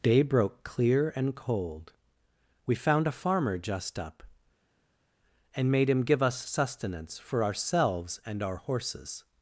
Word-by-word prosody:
Day 125 +3 +7
broke 125 -9 +1
clear 130 +6 +2
and 135 0 -1
cold. 85 -9 -5 0.7
We 125 - +3
found 155 +5 +3
a 155 - +1
farmer 155 - 0
just 90 +1 -5
up, - - -9 1.3
and 130 0 +1
made 135 0 +4
him 130 -2 +3
give 140 +2 +3
us 130 -1 +1
sustenance 95 - -3
for 120 -4 -1
ourselves 100 - 0
and 105 -2 -6
our 95 -2 -3
horses. 125 +5 -5
125 Hz, 140 wpm, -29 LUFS, 100-135 Hz, 1.3 s, Day